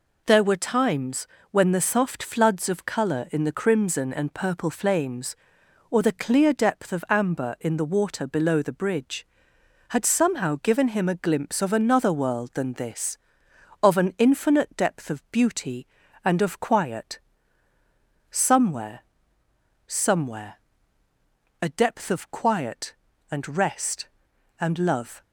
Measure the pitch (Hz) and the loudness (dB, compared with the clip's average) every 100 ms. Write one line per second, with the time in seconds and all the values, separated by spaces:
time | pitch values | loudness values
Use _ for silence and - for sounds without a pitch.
0 | _ _ - 214 202 190 - 247 262 143 | _ _ 4 4 6 0 0 0 0 0
1 | 131 127 - _ _ 196 185 185 - 240 | -4 -8 -12 _ _ 2 4 4 2 0
2 | 262 - - 233 220 190 - 180 - - | 0 -4 -8 2 2 2 -4 -6 -4 -2
3 | 208 131 - 151 151 - 226 220 202 143 | -2 -2 -2 -2 -2 0 2 2 2 -2
4 | 131 147 147 - 190 175 165 - 196 185 | -4 -4 -6 -4 -4 -2 -6 -2 -2 0
5 | 135 123 127 - _ _ _ _ _ 226 | -2 -8 -10 -12 _ _ _ _ _ 2
6 | 214 - - 254 302 285 208 - - 180 | 2 -2 0 4 4 4 0 -2 -8 -8
7 | - 208 196 165 123 - 165 160 151 202 | 0 0 0 -2 -4 -4 -4 -2 0 0
8 | 202 - 139 156 165 160 147 127 190 170 | -2 -4 -4 0 2 2 -2 -6 -4 -4
9 | - - _ _ _ _ _ _ _ 240 | -8 -14 _ _ _ _ _ _ _ -2
10 | - - 339 330 175 147 - 226 262 214 | 0 2 2 2 -2 0 0 2 2 2
11 | 180 180 175 151 143 - 196 220 226 254 | 0 0 0 0 -2 -4 0 2 4 4
12 | 220 151 131 120 123 - 131 123 120 104 | 4 0 0 -2 -4 -4 -4 -4 -8 -6
13 | - - _ _ _ _ _ - 202 185 | -8 -8 _ _ _ _ _ 4 4 6
14 | 185 - 240 269 - 294 - - 180 - | 0 4 4 4 4 2 2 -2 -4 -4
15 | - 147 _ 226 240 - 143 123 - _ | -8 -8 _ 0 0 0 -8 -10 -12 _
16 | _ _ 190 175 196 - - 208 147 113 | _ _ 0 2 0 -4 0 2 2 -6
17 | - - _ _ _ _ _ _ _ _ | -12 -18 _ _ _ _ _ _ _ _
18 | _ _ _ - - 254 233 135 107 117 | _ _ _ -4 2 4 4 -2 -10 -14
19 | _ _ _ _ _ _ _ _ _ - | _ _ _ _ _ _ _ _ _ -4
20 | - 180 135 110 104 - _ _ _ _ | 0 0 0 -8 -14 -18 _ _ _ _
21 | _ _ _ _ _ _ 170 - 233 - | _ _ _ _ _ _ -10 0 -2 -2
22 | - 196 - - 233 208 120 - - _ | -6 -6 -6 -2 0 0 -4 -8 -16 _
23 | _ _ _ 147 139 151 185 - - - | _ _ _ -8 -6 -2 -2 -2 -10 -10
24 | - _ _ _ _ _ 170 165 180 131 | -14 _ _ _ _ _ -4 0 0 0
25 | 117 - _ | -4 -16 _